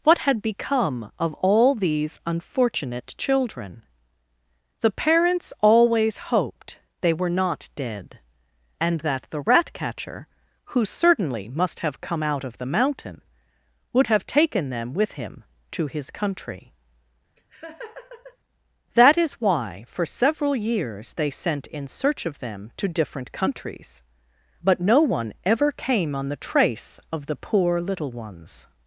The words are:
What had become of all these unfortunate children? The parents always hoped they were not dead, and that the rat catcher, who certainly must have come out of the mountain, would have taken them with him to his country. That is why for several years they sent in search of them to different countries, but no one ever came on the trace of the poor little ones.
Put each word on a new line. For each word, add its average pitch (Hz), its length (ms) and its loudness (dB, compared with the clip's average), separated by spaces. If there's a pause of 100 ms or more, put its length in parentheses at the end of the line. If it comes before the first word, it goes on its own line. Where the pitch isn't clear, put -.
What 320 160 6
had 247 220 0
become 185 760 -2
of 160 160 -2
all 226 400 4
these 151 500 -2
unfortunate 170 920 -2
children? 131 640 -2 (960)
The 240 80 4
parents 339 720 2
always 226 560 6
hoped - 640 -2 (220)
they 170 120 4
were 175 160 -2
not 180 460 -2
dead, 113 420 -8 (600)
and 165 220 0
that 139 280 -2
the 151 120 -6
rat 254 320 2
catcher, - 540 -8 (380)
who 233 200 0
certainly 165 640 2
must 165 320 -2
have 151 200 -4
come 156 220 -4
out 151 200 -2
of 127 140 -10
the 127 80 -8
mountain, 170 560 -2 (720)
would 262 140 4
have 214 180 2
taken 202 460 0
them 120 240 -4
with 208 180 -2
him 101 300 -10 (300)
to 160 120 -2
his 143 240 -6
country. - 640 -6 (2250)
That 247 240 8
is 339 160 0
why 123 540 0
for - 180 -2
several 262 480 0
years 185 600 -4
they 151 180 -2
sent 147 360 -4
in 139 200 -8
search - 380 -2
of 147 120 -6
them 107 380 -8
to 196 120 -2
different 151 440 -2
countries, - 720 -4 (580)
but 180 180 4
no 214 220 4
one 131 320 0 (100)
ever 233 280 2
came 180 420 -2
on 139 140 -2
the 139 80 -2
trace - 640 -2 (120)
of 147 140 -6
the 151 100 -2
poor 175 440 0
little 170 320 -4
ones. 104 560 -10 (180)